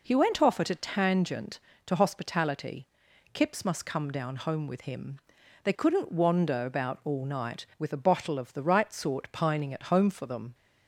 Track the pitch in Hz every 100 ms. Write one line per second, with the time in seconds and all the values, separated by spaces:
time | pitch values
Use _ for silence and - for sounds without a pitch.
0 | - 262 403 381 294 - 165 175 - -
1 | 190 185 175 113 - - _ _ - 170
2 | 196 - - 165 156 139 120 135 - _
3 | _ _ _ - 302 - 196 160 - 160
4 | 147 139 127 135 - 156 143 123 - 127
5 | 135 139 _ _ _ - - 190 320 381
6 | - 165 170 175 160 123 123 139 127 139
7 | 151 139 135 139 117 - - _ 151 147
8 | 185 180 - 139 123 147 143 190 214 -
9 | 156 135 - - 165 151 143 131 - 180
10 | 202 - 127 120 120 - _ _